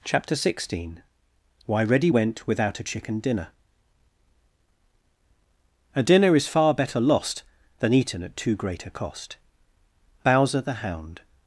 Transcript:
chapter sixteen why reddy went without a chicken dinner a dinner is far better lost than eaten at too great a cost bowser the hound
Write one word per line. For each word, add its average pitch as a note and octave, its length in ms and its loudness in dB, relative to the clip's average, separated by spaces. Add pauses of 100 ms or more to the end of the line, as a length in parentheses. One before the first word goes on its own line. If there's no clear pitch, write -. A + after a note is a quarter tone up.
chapter - 320 -2
sixteen E2+ 680 -6 (640)
why A2 160 0
reddy C3+ 260 2
went A2+ 400 0
without G#2+ 320 -2
a G#2 60 -10
chicken A2 340 -8
dinner G#2+ 300 -4 (2500)
a C3+ 80 0
dinner F#3 320 6
is C#3 100 2
far D#3 260 2
better C#3 280 -2
lost C3 420 0 (380)
than A2+ 120 2
eaten A#2+ 300 2
at - 140 -12
too A#2 180 -2
great F#2+ 320 -6
a - 40 -14
cost - 480 -10 (840)
bowser C3+ 380 4
the C3 140 -8
hound E2+ 480 -8 (240)